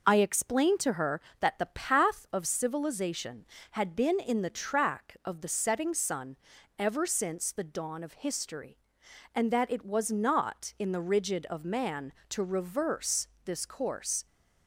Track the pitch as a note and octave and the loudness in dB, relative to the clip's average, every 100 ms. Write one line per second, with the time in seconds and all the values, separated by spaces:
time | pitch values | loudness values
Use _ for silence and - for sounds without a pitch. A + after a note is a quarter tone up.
0 | - G#3 G3 - - B3 D#4 G4 C#4 E3 | 6 6 6 2 0 2 4 2 0 0
1 | D3+ D3+ - _ F#3 - F3 - - C4+ | 0 -2 -8 _ -2 0 -6 -4 2 4
2 | F#4+ - - G3 E3+ - B3 C#4+ D4+ G#3+ | 4 2 -6 -4 -2 0 0 0 -2 -2
3 | F#3 D#3+ A#2+ A#2+ - - - A3 F#3+ E3 | -4 -4 -8 -12 -18 -20 -10 -4 -2 2
4 | C#4 F#4+ - A3+ F3 - - C#4 B3+ C3+ | 2 2 2 2 0 -4 0 2 2 0
5 | - - - E3+ E3+ - - A3+ D#4+ E4 | -10 -10 -8 -6 -4 0 0 2 0 0
6 | - D3 C3 C3+ - - _ - G#3 B3 | -2 -4 -6 -14 -20 -20 _ -2 0 0
7 | F4 - F3+ E3 - - D#3+ E3+ D#3+ D#3+ | 0 0 -2 -2 -4 -4 -6 -6 -6 -8
8 | E3 - C#4+ - - D3+ - - _ _ | -10 -6 -4 -4 -6 -10 -12 -20 _ _
9 | - - - - A3+ A#3+ B3 B3+ G3 G#3+ | -20 -20 -6 0 2 2 2 -2 0 0
10 | G#3+ G#3+ A3+ D4+ B2 - - _ G3 F#3 | 0 0 2 2 0 -6 -14 _ -2 -2
11 | F3 G#3 F#3 F#3 D3 E3 E3 A3+ A#3 D3 | 2 2 2 -4 -4 -8 -4 -2 -2 -4
12 | C#3 - _ - F#3 F#3+ F3+ G#3+ D#4 - | -8 -14 _ -4 -2 -2 -2 -2 -2 -2
13 | - - - _ - E3 - - A#3+ A#2+ | -2 -2 -4 _ -8 -6 -6 -4 -4 -4
14 | - - - _ _ _ | -4 -6 -6 _ _ _